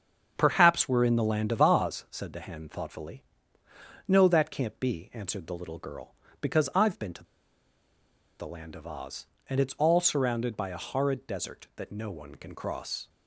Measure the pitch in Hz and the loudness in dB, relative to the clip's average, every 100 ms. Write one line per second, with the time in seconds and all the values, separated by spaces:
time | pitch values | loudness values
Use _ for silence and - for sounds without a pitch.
0 | _ _ _ - 147 - 175 - - 123 | _ _ _ 2 2 8 6 6 0 4
1 | 120 117 110 107 107 110 160 156 90 - | 4 4 2 0 0 4 6 6 2 -6
2 | - - 92 82 90 80 80 - 80 - | -14 -10 -8 -8 -10 -10 -8 -8 -8 -8
3 | 78 127 _ _ _ _ _ - - - | -10 -12 _ _ _ _ _ -20 -20 -14
4 | - 190 185 160 151 - 117 _ 131 85 | 2 6 6 6 2 -2 -4 _ -2 -2
5 | 87 120 98 104 82 87 82 82 76 71 | -8 -10 -8 -8 -6 -8 -8 -8 -10 -10
6 | 64 _ _ _ 135 160 151 185 214 - | -12 _ _ _ 0 0 2 2 2 0
7 | 98 - - _ _ _ _ _ _ _ | -8 -8 -16 _ _ _ _ _ _ _
8 | _ _ _ _ 78 82 82 80 80 73 | _ _ _ _ -10 -10 -12 -12 -10 -10
9 | 67 - - _ _ 131 131 - 156 170 | -10 -12 -16 _ _ 0 0 2 4 4
10 | - 147 127 117 120 110 98 90 - 131 | 2 2 0 0 -2 -4 -6 -6 -4 0
11 | 139 135 - 95 - - - - 98 104 | 0 -2 -4 -6 -6 -10 -18 -12 -8 -6
12 | 110 82 71 73 73 - 104 69 - - | -6 -8 -12 -14 -14 -8 -6 -6 -8 -12
13 | - _ | -12 _